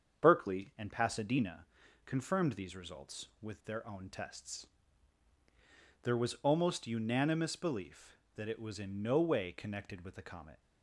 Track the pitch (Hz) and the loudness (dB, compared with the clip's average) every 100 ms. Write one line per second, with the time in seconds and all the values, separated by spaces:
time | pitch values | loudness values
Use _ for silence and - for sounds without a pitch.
0 | _ _ 156 175 101 95 98 - 104 - | _ _ 8 8 4 -4 -6 -10 -8 0
1 | 117 - 104 131 95 85 - _ - _ | 0 0 0 2 2 -4 -20 _ -20 _
2 | - 131 - 190 165 98 95 92 85 73 | -6 -6 0 2 2 0 -8 -10 -12 -12
3 | 69 - - _ 107 101 - 110 113 98 | -12 -14 -14 _ -10 -10 -8 -8 -6 -10
4 | 95 - 92 - - - - _ _ _ | -10 -8 -8 -10 -12 -12 -14 _ _ _
5 | _ _ _ _ _ _ - - - _ | _ _ _ _ _ _ -20 -20 -20 _
6 | 123 120 120 - 139 160 175 165 - 113 | 0 2 2 2 4 6 4 0 -4 -2
7 | 110 123 147 160 160 - 175 113 82 - | 2 2 4 2 0 -2 -2 -2 -4 -14
8 | - - _ - 107 110 110 98 98 98 | -20 -20 _ -8 -6 -4 -6 -6 -6 -2
9 | 110 143 170 131 90 - 107 101 - 98 | 4 4 6 2 0 -6 -6 -6 -8 -12
10 | 92 - - 87 76 65 _ _ | -10 -12 -14 -14 -14 -20 _ _